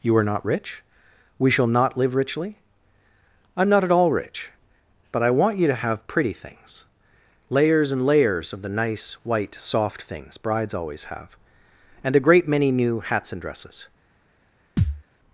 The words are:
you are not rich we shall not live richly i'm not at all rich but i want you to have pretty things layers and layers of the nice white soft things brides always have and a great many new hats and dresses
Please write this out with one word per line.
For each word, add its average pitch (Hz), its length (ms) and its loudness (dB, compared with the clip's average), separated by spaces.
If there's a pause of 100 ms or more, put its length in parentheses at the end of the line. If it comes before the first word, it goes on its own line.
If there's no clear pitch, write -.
you 113 160 2
are 110 60 4
not 104 220 -4
rich - 380 -6 (540)
we 131 140 4
shall 123 160 2
not 123 280 2
live 127 200 0
richly 151 420 -4 (960)
i'm 190 140 2
not 202 140 4
at 180 80 0
all 175 200 6
rich - 380 -4 (640)
but 120 100 -2
i 120 80 4
want 185 300 2
you 170 80 2
to 127 160 -2
have 113 240 -4
pretty 131 260 -2
things - 540 -20 (640)
layers 151 400 2
and 131 120 0
layers 127 480 2
of 98 120 -10
the 101 120 -6
nice 110 460 -4
white 113 380 -2
soft 107 420 -2
things 71 380 -14
brides 110 340 -2
always 80 300 -8 (100)
have 76 240 -16 (680)
and 135 120 -2
a 143 40 6
great 165 280 6
many 143 240 2
new 120 300 0
hats - 300 -4
and 90 120 -10
dresses - 460 -14 (1400)